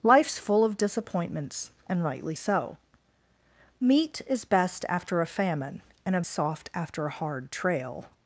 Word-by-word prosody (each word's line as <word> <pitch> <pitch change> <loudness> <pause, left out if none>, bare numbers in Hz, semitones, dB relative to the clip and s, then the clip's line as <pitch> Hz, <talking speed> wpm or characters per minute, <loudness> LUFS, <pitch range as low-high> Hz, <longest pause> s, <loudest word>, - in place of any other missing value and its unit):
Life's 270 +5 +8
full 210 +1 +4
of 215 -2 -1
disappointments, 195 - -2 0.2
and 180 -2 0
rightly 155 +2 -3
so. 195 +5 -1 1.0
Meat 290 +5 +4
is 260 -4 -1
best 185 -2 +2
after 175 0 0
a 165 - +1
famine, 165 -7 -2 0.2
and 190 - +1
a 180 - +2
soft 155 0 -3
after 160 -2 -4
a - - -3
hard 140 -4 -6
trail. 140 -10 -2
180 Hz, 145 wpm, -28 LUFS, 155-210 Hz, 1.0 s, Life's